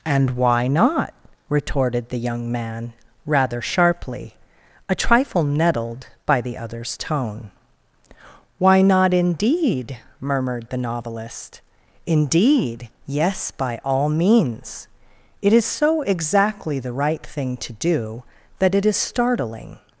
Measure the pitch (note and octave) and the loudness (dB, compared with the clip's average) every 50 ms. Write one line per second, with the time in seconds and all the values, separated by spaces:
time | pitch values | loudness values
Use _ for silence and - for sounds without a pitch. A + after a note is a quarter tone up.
0 | _ E3 C#3+ C#3 C#3 B2+ B2 B2 B2+ B2 A#2+ A#2+ B2 B2+ C#3 D#3 G3+ C#4 E4+ D#4+ | _ 0 2 2 2 2 2 2 2 2 2 2 2 2 2 4 4 4 2 0
1 | - - _ _ _ - - _ _ _ D3 D3 - - - C#3+ C3 B2 A#2 B2 | -4 -4 _ _ _ -20 -20 _ _ _ -2 -2 0 0 0 0 0 0 0 -2
2 | A#2 - B2 A#2+ A#2 A#2+ A#2 A#2+ A#2 A#2 A#2+ A#2+ A#2 A2+ A2+ A#2 A#2 A#2 A2+ _ | -4 -4 -6 -4 -4 -4 -4 -4 -4 -4 -4 -4 -4 -6 -6 -8 -8 -10 -12 _
3 | - _ _ _ _ D3 D3+ C#3 C3 B2 A#2+ A#2+ - - - - F3 F3 F3 - | -20 _ _ _ _ 0 2 2 2 0 -2 -6 -6 -4 0 2 2 2 2 0
4 | - - B2 A2 A#2 A2+ _ _ - _ _ _ _ _ _ _ _ - F#3+ - | -6 -10 -8 -10 -12 -14 _ _ -20 _ _ _ _ _ _ _ _ -4 -4 0
5 | - - A#3 B3 C#4 - - F#3 D3+ C#3+ C#3+ D3+ E3 E3+ D3+ A#2+ A2+ A#2 A#2 B2 | 4 4 4 4 2 2 0 0 0 2 2 2 2 2 2 0 -4 -6 -8 -12
6 | - - - _ _ - C#3+ B2+ A2+ B2 A#2 - A#2 A2 A#2 A#2 A#2 - - - | -14 -20 -20 _ _ 0 0 0 0 -4 -6 -8 -8 -8 -8 -10 -10 -10 -10 -10
7 | - - D#3 C#3+ B2+ A2 G#2 A2 A2 G#2 _ _ _ _ _ _ _ _ _ _ | -6 -4 -2 -2 -2 -4 -6 -10 -12 -16 _ _ _ _ _ _ _ _ _ _
8 | _ _ - _ - - - - _ _ _ _ F3 F#3+ F#3+ F#3+ F#3+ G3 F#3+ F#3 | _ _ -20 _ -20 -20 -20 -20 _ _ _ _ 4 6 6 8 6 6 6 4
9 | F#3 F#3 F3+ F3+ F3 F3+ E3+ D3 G3 A#3 D4+ F4+ E4+ B3 D#3 B2+ B2 - B2+ - | 4 4 4 2 2 2 0 0 0 0 2 2 2 0 0 -2 -4 -8 -12 -16
10 | - - _ _ C3+ C#3 C#3 C3+ C3 B2+ B2 A#2+ A2+ - B2+ B2+ B2 A#2 A#2+ A#2+ | -16 -20 _ _ -4 -2 -2 0 0 -2 -4 -6 -6 -6 -6 -4 -4 -4 -4 -6
11 | A#2 A#2+ A#2 A2+ A2 A#2 - - - - - - _ _ _ _ _ _ _ - | -6 -8 -8 -8 -10 -10 -12 -14 -16 -16 -20 -20 _ _ _ _ _ _ _ -12
12 | - - E3 D3+ D3+ C3 E3 E3 G#3 C4 D4+ C4+ E3 A#2+ A2+ A#2+ A#2+ - _ _ | -4 0 2 2 2 2 2 4 4 4 4 2 2 -2 -6 -8 -14 -18 _ _
13 | - - C#3 C#3+ D#3 F#3+ G3 - - - - - C3+ B2 A#2 - - C3+ C3+ C3+ | -10 -6 -2 0 0 0 -2 -4 -10 -12 -6 -4 -4 -4 -4 -4 -4 -2 0 0
14 | C#3+ D3+ D3+ D#3+ E3+ G3 A3+ A#3 E3+ B2 A2+ G#2+ - - - - - _ - _ | 0 0 0 2 4 4 4 4 4 2 -2 -6 -12 -16 -16 -16 -18 _ -20 _
15 | - - - _ _ _ _ _ - G3+ G#3+ A#3 A3+ - - - D4+ D#4 D#4+ D#4+ | -20 -20 -20 _ _ _ _ _ 2 4 4 4 2 0 -4 0 0 0 0 0
16 | C#4 G3+ F#3+ E3 D#3+ D3 - G3 G3+ G#3+ G#3 - - D#3+ D3 C3+ A#2+ B2+ A#2+ C3 | 0 -2 -2 -2 -2 0 2 2 2 0 -2 -6 -6 -4 -4 -4 -4 -6 -4 -2
17 | C#3+ D3+ D#3+ D3+ - - - D3 C3+ B2+ B2+ - - - A#2 - - E3+ F3 C3 | -2 -2 -2 -4 -8 -10 -6 -4 -4 -4 -4 -6 -8 -12 -10 -4 0 0 0 0
18 | A2 A2 A2 B2 - - _ - _ _ - _ F#3+ F#3 F3 G3+ F#3 G#3+ G3+ - | -2 -4 -8 -12 -14 -18 _ -20 _ _ -4 _ 0 2 2 2 2 2 0 0
19 | - - - - A#3+ B3 B3 G#3 C3 A2 A2+ A2+ A2+ G#2 G#2+ - _ _ _ _ | -4 -4 -2 -2 0 0 0 -2 -2 -6 -6 -12 -14 -16 -18 -18 _ _ _ _